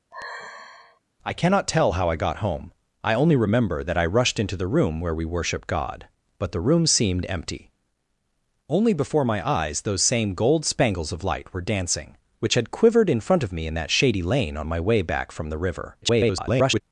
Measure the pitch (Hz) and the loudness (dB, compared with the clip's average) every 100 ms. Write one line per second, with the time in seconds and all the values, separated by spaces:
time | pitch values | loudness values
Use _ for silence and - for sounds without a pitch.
0 | _ 1017 988 - - - - - - _ | _ -14 -12 -12 -14 -18 -20 -20 -20 _
1 | _ _ - - 175 196 - 165 127 87 | _ _ -8 0 2 2 2 2 2 2
2 | 87 82 90 - 107 73 76 _ _ _ | 0 0 -2 -2 -4 -4 -10 _ _ _
3 | 104 113 160 139 101 120 107 76 69 87 | -2 2 4 4 4 2 2 -2 -2 0
4 | 85 107 127 - 101 90 90 147 107 78 | 2 2 0 -2 -4 -4 -2 0 0 -2
5 | 87 80 82 85 78 80 - 85 65 - | -4 -4 -2 -4 -4 -6 -4 -4 -4 -8
6 | - _ _ _ 98 92 104 170 160 - | -18 _ _ _ -6 -2 2 2 2 2
7 | 107 90 - 92 - - - _ _ _ | 2 0 -2 -6 -6 -12 -14 _ _ _
8 | _ _ _ _ _ _ - 165 233 165 | _ _ _ _ _ _ -4 2 2 2
9 | 127 156 123 104 117 123 78 73 - 95 | 0 2 2 0 0 -2 -2 -4 -4 0
10 | - 117 107 90 110 160 151 - 127 87 | 0 0 -2 0 2 2 0 0 0 0
11 | 80 85 92 67 - 92 90 101 90 - | -4 -4 -4 -4 -6 -8 -2 -2 -2 -6
12 | 73 - _ _ 113 127 113 - 226 226 | -8 -20 _ _ 0 0 -2 4 6 6
13 | 202 120 - 185 117 85 80 80 73 - | 4 0 2 2 2 -4 -4 -4 -2 2
14 | 139 104 85 135 82 73 76 85 87 117 | 2 2 0 0 -2 -4 -4 -2 2 0
15 | 85 73 64 - 78 78 90 82 - - | 0 -4 -4 -8 -6 -4 -4 -4 -12 -8
16 | - 117 117 92 - 127 131 107 _ | 0 2 2 0 0 2 2 2 _